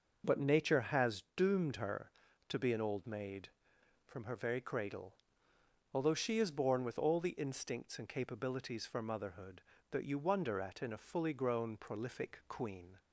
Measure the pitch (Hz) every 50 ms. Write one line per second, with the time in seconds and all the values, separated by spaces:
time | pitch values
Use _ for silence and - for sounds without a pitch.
0 | _ _ _ _ - - 139 - 143 139 147 156 156 - 160 135 113 104 151 139
1 | 127 120 107 95 - _ _ - 185 196 202 190 175 147 - - 113 98 104 104
2 | - - _ - - _ _ _ _ _ - 110 117 123 117 110 110 107 101 101
3 | - 117 107 104 104 98 98 98 95 - _ _ _ _ _ _ _ _ _ _
4 | _ - - 139 110 117 123 107 - 117 120 131 - - - 123 104 101 - 92
5 | 92 95 - _ _ _ _ _ _ _ _ _ _ _ _ _ _ _ - 135
6 | 131 156 160 151 - - 220 220 226 175 147 143 135 131 127 127 127 120 110 -
7 | - 151 165 170 165 180 - - 151 139 131 - - - 127 117 - - - -
8 | 113 - - 135 123 - 123 110 131 131 127 131 127 - 123 110 - - - 123
9 | 110 110 113 104 98 98 85 95 92 95 92 - _ - - _ _ _ - 135
10 | - 139 139 143 143 175 202 196 170 120 104 95 95 95 - - 139 120 110 107
11 | - - - 175 165 160 147 123 131 123 120 117 117 113 110 107 - - 113 104
12 | 117 123 - - - - - - _ _ - - 131 107 95 90 87 87 92 -
13 | _ _